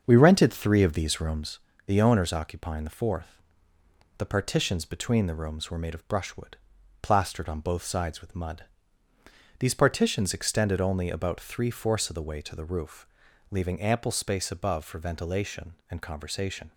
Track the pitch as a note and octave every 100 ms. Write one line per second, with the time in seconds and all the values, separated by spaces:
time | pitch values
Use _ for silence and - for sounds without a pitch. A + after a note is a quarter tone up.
0 | - A#2+ D#3 F#3+ C#3 - G#2 G#2 F#2 E2
1 | D#2 - D#2+ D#2 D2+ - _ _ - G2+
2 | A2+ A2+ E2+ E2 D#2+ - E2+ D#2 D#2 -
3 | A2+ E2 - _ _ _ _ _ _ _
4 | _ - G#2 G2+ - D#3+ - F2+ - -
5 | - A#2 F#2 D#2+ D#2 D#2 - E2 E2 D#2+
6 | _ G2+ - - - - _ - - _
7 | - G2+ F#2 - D#2+ D#2 F2+ F2 - F#2
8 | E2+ - - F2+ E2 D#2+ - _ _ _
9 | _ _ - - - _ B2+ - C#3 -
10 | A3+ - F#2+ - - - G#2+ F#2 F#2 F#2
11 | F2+ E2 F2+ E2+ - - A#2+ - A2+ A2
12 | - E2 D#2 D2+ - D#2+ D#2 F2+ D2 -
13 | - _ - _ _ G2 F2+ F2+ G#2 A#2
14 | B2+ - - G2 - G2 G2+ D#2+ - E2+
15 | F2 E2+ E2+ F#2+ G2+ - E2 E2 _ E2+
16 | - D2+ D2 - G2 - F2